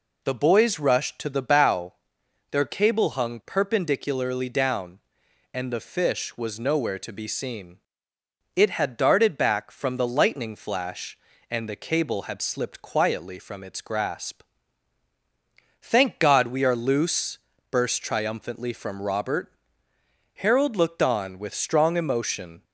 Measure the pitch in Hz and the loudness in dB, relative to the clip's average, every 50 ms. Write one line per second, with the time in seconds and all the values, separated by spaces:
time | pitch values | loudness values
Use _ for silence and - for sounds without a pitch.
0 | _ _ _ _ _ 135 135 107 143 156 185 208 233 233 - - 147 139 123 131 | _ _ _ _ _ -4 -2 2 4 6 6 6 6 4 0 0 2 2 4 4
1 | - - - - - 151 131 139 127 - 143 147 143 123 101 90 87 90 _ _ | 2 -2 -10 -8 -8 -4 -4 -4 2 4 4 6 6 4 4 0 -4 -8 _ _
2 | _ _ _ _ _ _ _ _ _ _ - 143 143 - - - 202 220 220 214 | _ _ _ _ _ _ _ _ _ _ -2 -2 -2 -2 0 2 2 2 4 2
3 | 208 156 - 135 123 117 120 113 _ - - 190 202 196 220 202 175 143 143 - | 0 0 0 -2 -2 -2 -4 -10 _ -4 -2 -2 0 0 0 -2 2 0 -2 -2
4 | - 143 135 131 127 127 127 127 127 127 117 139 131 131 123 104 92 87 90 104 | 0 -4 -2 -2 -2 -2 -2 -4 -4 -2 0 0 0 2 0 -2 -4 -8 -14 -20
5 | _ _ _ _ _ _ _ _ _ _ - 127 127 127 120 113 - - - 180 | _ _ _ _ _ _ _ _ _ _ -8 -6 -4 -4 -4 -6 -6 -6 -4 0
6 | 180 147 107 - - - - - 117 113 104 107 117 131 156 151 120 104 95 95 | 0 0 0 -2 -6 -10 -6 -6 -6 -6 -4 -2 -2 0 0 0 0 -2 -4 -4
7 | - - 104 104 110 104 - - - 127 120 107 92 87 87 _ _ _ _ _ | -8 -10 -10 -8 -8 -8 -6 -6 -6 -6 -8 -8 -12 -14 -20 _ _ _ _ _
8 | _ _ _ _ _ _ _ _ _ _ _ 180 202 196 - - 156 135 120 - | _ _ _ _ _ _ _ _ _ _ _ 2 2 2 2 -2 -2 -2 0 2
9 | 139 135 165 208 226 214 151 - 135 117 107 104 - - - - - 131 127 123 | 4 4 6 6 4 2 2 0 0 2 2 0 -2 -8 -12 -4 -4 -4 0 0
10 | 123 120 120 139 170 226 - 143 120 110 107 - - 107 101 92 90 90 92 - | -2 0 4 2 2 2 2 -4 -8 -8 -8 -10 -6 -4 -4 -4 -4 -4 -8 -8
11 | - - - _ _ _ _ _ _ _ 120 117 113 107 104 _ - - 160 165 | -12 -14 -14 _ _ _ _ _ _ _ -6 -4 -4 -6 -8 _ -4 -2 0 0
12 | 160 127 110 98 - - 104 98 - - - 139 127 - - - - - - 151 | 0 0 -2 -4 -4 -6 -8 -8 -8 -8 -4 -6 -6 -8 -8 -20 -20 -4 0 2
13 | 170 180 120 87 82 95 92 95 - - 107 95 95 95 - - _ - 110 107 | 2 2 0 -4 -6 -10 -12 -12 -12 -12 -12 -12 -12 -12 -14 -14 _ -4 -2 -2
14 | 104 95 85 - - - - _ _ _ _ _ _ _ _ _ _ _ _ _ | -2 -2 -4 -8 -10 -14 -14 _ _ _ _ _ _ _ _ _ _ _ _ _
15 | _ _ _ _ _ _ _ _ _ _ _ _ _ _ _ _ - - - 240 | _ _ _ _ _ _ _ _ _ _ _ _ _ _ _ _ -4 2 4 4
16 | 277 - - _ 170 147 139 131 123 120 127 135 135 131 123 117 117 131 135 143 | 4 4 0 _ 4 6 6 6 4 2 0 0 2 2 2 2 2 2 2 2
17 | 160 170 - - - - - _ _ _ _ _ _ _ - 123 123 120 - - | 2 0 -2 -4 -6 -8 -12 _ _ _ _ _ _ _ 0 0 0 0 -2 -6
18 | - - 131 110 107 107 110 107 - - 117 110 117 123 113 - - 110 98 98 | -4 -4 -2 -2 -2 -2 -4 -6 -8 -10 -8 -6 -6 -6 -6 -6 -8 -8 -6 -4
19 | 101 101 98 101 101 127 143 175 90 _ _ _ _ _ _ _ _ _ _ _ | -2 -2 -2 -2 -2 -2 -4 -4 -4 _ _ _ _ _ _ _ _ _ _ _
20 | _ _ _ _ _ _ _ - - 208 240 269 285 277 220 196 170 165 - - | _ _ _ _ _ _ _ -4 0 2 4 4 2 0 2 2 0 0 2 0
21 | 160 131 120 107 95 95 92 92 101 101 - - - - - 151 156 165 170 175 | 2 2 2 0 -2 -6 -8 -8 -10 -8 -6 -6 -4 2 2 4 4 4 2 0
22 | 165 147 123 120 113 - - - 92 85 82 - _ _ | 0 0 -2 -2 -2 -4 -6 -6 -8 -12 -14 -18 _ _